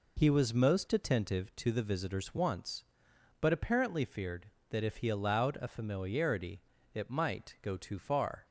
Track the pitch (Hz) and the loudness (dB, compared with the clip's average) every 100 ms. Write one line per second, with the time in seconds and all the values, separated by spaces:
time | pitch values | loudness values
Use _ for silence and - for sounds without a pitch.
0 | _ - 151 143 120 117 131 185 - 220 | _ 4 6 6 4 4 6 4 2 -2
1 | - 123 101 92 95 - 120 113 107 95 | 2 0 2 -2 -2 -2 0 0 0 -2
2 | 92 95 - 151 175 92 - - _ _ | -2 -4 -4 -2 -2 -2 -8 -12 _ _
3 | _ _ _ _ 156 160 - 240 247 170 | _ _ _ _ 0 0 0 0 0 -2
4 | 120 - 92 87 - _ _ 110 107 - | -2 -4 -6 -6 -12 _ _ -2 -2 -2
5 | 117 101 101 107 131 143 120 - 107 98 | -4 0 0 2 0 -2 -10 -8 -6 -4
6 | 92 120 160 101 87 95 _ _ _ 110 | -4 -2 0 -2 -4 -12 _ _ _ -8
7 | 101 135 160 98 - - 104 95 - 101 | -6 -2 -2 -4 -10 -10 -6 -6 -6 -10
8 | - 143 120 - _ | -2 -2 -2 -6 _